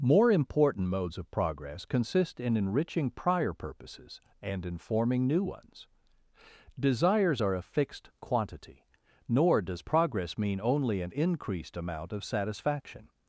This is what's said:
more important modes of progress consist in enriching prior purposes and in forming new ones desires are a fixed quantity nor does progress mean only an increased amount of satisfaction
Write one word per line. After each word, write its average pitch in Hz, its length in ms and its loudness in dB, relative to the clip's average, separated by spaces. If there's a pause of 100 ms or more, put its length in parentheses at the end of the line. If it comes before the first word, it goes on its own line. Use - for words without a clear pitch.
more 190 280 6
important 143 560 4
modes 92 320 -2
of 90 100 -12
progress 76 560 -4
consist 139 540 0
in 120 180 0
enriching 120 540 0
prior 175 420 0
purposes - 680 -14 (220)
and 98 240 -6
in 87 140 -6
forming 120 480 0
new 160 160 2
ones - 480 -10 (920)
desires 143 640 2
are 98 140 2
a 90 80 -4
fixed - 480 -4 (100)
quantity 98 640 -4 (420)
nor 139 360 4
does 87 180 -6
progress 123 580 -2
mean 101 240 0
only 120 400 0
an 87 120 -4
increased 127 640 -4
amount 85 340 -6
of 104 140 -6
satisfaction 113 840 -6 (220)